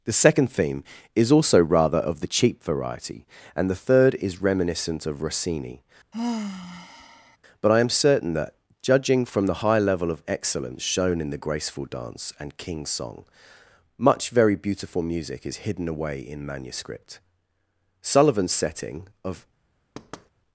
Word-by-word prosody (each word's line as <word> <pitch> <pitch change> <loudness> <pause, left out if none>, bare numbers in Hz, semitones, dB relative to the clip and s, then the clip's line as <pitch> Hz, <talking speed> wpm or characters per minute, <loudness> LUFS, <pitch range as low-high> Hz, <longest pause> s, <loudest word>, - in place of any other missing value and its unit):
The 115 - -3
second 150 +3 +6
theme 70 -10 -3 0.3
is 115 +4 +4
also 155 +1 +7
rather 80 -2 +4
of - - -4
the - - -5
cheap - - +2
variety, 60 -3 -6 0.3
and 90 +2 -1
the 95 - -1
third 130 +6 +5
is 90 -1 -6
reminiscent 85 -4 -1
of 75 -1 -6
Rossini; 75 -5 -5 1.8
but 105 - +5
I 115 +1 +6
am 120 - +2
certain 120 - +3
that, 75 -2 -5 0.3
judging 130 -1 +3
from 105 -5 -1
the 90 -1 -3
high 110 +1 +4
level 95 -4 +1
of 80 -3 -7
excellence 65 -2 -4
shown 90 -3 0
in 75 - -6
the 75 - -7
"Graceful 75 -2 -5
Dance" - - -10
and 75 -2 -13
"King's 80 -5 -8
Song," - - -6 0.7
much - - +3
very 105 -2 +5
beautiful 100 -4 -5
music 85 -4 -7
is - - -8
hidden 85 -1 -6
away 75 -3 -6
in 75 +2 -12
manuscript. 65 -3 -11 0.8
Sullivan's 130 - +4
setting 80 +7 -4 0.2
of 95 -3 -10
85 Hz, 145 wpm, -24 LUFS, 75-105 Hz, 1.8 s, also